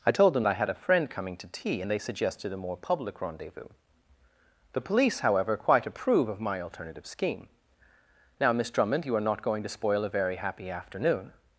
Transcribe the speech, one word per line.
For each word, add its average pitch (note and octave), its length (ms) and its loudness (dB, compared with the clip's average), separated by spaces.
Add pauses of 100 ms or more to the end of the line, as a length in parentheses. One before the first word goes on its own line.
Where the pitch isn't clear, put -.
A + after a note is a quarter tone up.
I A#2 60 6
told F#3+ 220 6
them B2 120 2
I G2+ 80 4
had G2+ 160 0
a - 40 -4
friend F3 360 0
coming F#2 280 -6
to F#2 100 -16
tea, A#2+ 340 -4
and G2 100 -4
they G#2 80 2
suggested G#2 540 -4
a G2 40 -6
more F#2 200 -6
public C3 440 -4
rendezvous. E2 480 -10 (1040)
The B2+ 80 -2
police, A3 400 0
however, G#2 360 2
quite B2+ 300 4
approve B2+ 420 2
of G2+ 120 -6
my G2+ 200 -2
alternative E2 460 -10
scheme. - 420 -6 (920)
Now, C3 120 4
Miss A#2 180 0
Drummond, B2+ 340 2
you B2 120 0
are G#2+ 40 2
not G#2+ 220 0
going G#2+ 220 -2
to G2+ 40 -6
spoil G#2 360 0
a G2+ 60 -4
very F#2 260 0
happy F#2 340 -8
afternoon? G2 640 -4 (260)